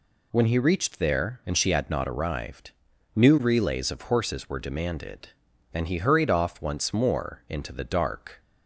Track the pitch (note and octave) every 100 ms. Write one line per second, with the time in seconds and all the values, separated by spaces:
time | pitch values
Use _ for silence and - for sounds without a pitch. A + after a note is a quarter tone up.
0 | _ _ _ A#2 A#2 B2 C3 F#3+ - -
1 | D#2+ C2+ F2+ B2 - F2 G2 D#2 C#2 D2
2 | C2 B1 E2+ C2+ A1 - - _ _ _
3 | _ A2 B2+ D3+ A#2+ A#2 G#2 C2 - C#2
4 | - A#2+ - C2+ - C#2 C#2 C#2+ F2 E2
5 | G1+ G1+ - _ _ _ _ E2 E2 F2
6 | G#2 D#3+ D3 F2 E2+ - D2+ D2 - G#2
7 | B2 D#2+ - - _ D2+ C#2 C2 B1+ F2+
8 | C#2 G#1 - - _ _